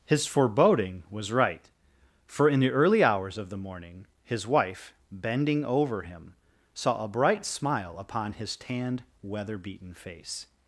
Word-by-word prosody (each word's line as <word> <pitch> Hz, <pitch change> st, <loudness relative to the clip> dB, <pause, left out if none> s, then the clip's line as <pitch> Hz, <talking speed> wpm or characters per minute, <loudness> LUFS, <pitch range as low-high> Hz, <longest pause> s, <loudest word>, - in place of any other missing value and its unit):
His 150 Hz, 0 st, +3 dB
foreboding 105 Hz, -, +3 dB
was 105 Hz, 0 st, -8 dB
right, 130 Hz, 0 st, +1 dB, 0.6 s
for 145 Hz, +1 st, +4 dB
in 140 Hz, -2 st, +3 dB
the 130 Hz, 0 st, +4 dB
early 190 Hz, +10 st, +6 dB
hours 95 Hz, -1 st, +2 dB
of 105 Hz, -4 st, -9 dB
the 100 Hz, -, -9 dB
morning 90 Hz, -1 st, -13 dB, 0.2 s
his 115 Hz, -3 st, -5 dB
wife, 105 Hz, -10 st, 0 dB, 0.2 s
bending 140 Hz, +10 st, -1 dB
over 140 Hz, -4 st, 0 dB
him, 85 Hz, -1 st, -17 dB, 0.4 s
saw -, -, -1 dB
a 110 Hz, -, -6 dB
bright 200 Hz, -, +2 dB
smile 110 Hz, -, -3 dB
upon 105 Hz, +2 st, -6 dB
his 105 Hz, -7 st, -7 dB
tanned, 125 Hz, 0 st, -6 dB, 0.2 s
weather 105 Hz, +1 st, -7 dB
beaten 95 Hz, -1 st, -14 dB
face. 85 Hz, -6 st, -11 dB
110 Hz, 150 wpm, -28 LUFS, 95-135 Hz, 0.6 s, early